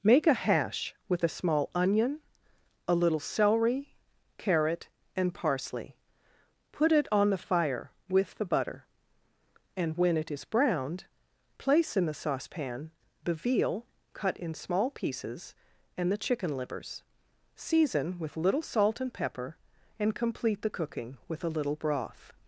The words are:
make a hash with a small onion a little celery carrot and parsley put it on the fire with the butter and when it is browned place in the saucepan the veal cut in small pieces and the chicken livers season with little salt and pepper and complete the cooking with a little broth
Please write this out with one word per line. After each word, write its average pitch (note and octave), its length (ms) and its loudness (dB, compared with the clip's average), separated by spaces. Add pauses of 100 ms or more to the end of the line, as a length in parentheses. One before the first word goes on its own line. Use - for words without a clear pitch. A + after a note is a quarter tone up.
make A#3+ 220 6
a D#4 80 6
hash D#3+ 640 0 (140)
with F3 160 2
a D#3+ 100 -2
small D#3 400 0
onion G#3+ 440 2 (680)
a F3+ 80 4
little E3+ 240 2
celery A3+ 760 0 (400)
carrot D#3+ 500 0 (260)
and F#3 200 0
parsley C3+ 640 -4 (720)
put D#4 220 2
it D4 180 4
on G#3 200 4
the F#3+ 60 0
fire D#3+ 540 -2 (180)
with F#3+ 260 0
the G#3 100 -4
butter C#3 400 -2 (920)
and D#3+ 220 -2
when F3 180 2
it D#3 160 -2
is C#3+ 140 -6
browned F3+ 580 0 (540)
place D4+ 400 2
in F3+ 80 4
the D#3 80 -2
saucepan C#3 800 -6 (340)
the F3 80 0
veal F#3 520 0 (280)
cut - 240 -2
in E3 160 -6
small F#3+ 360 -2
pieces C3 640 -8 (440)
and F3 120 0
the G3 80 0
chicken F3+ 380 -2
livers - 480 -8 (540)
season F#3 640 0
with D#3+ 180 -6
little F#3+ 240 2
salt A3 400 0
and C4 100 -4
pepper C3 460 -6 (420)
and G#3+ 160 0
complete A3+ 460 -2
the G#3+ 80 -2
cooking C3+ 480 -6 (100)
with D#3+ 160 -6
a E3+ 60 -2
little D3+ 260 -2
broth C#3+ 560 -4 (160)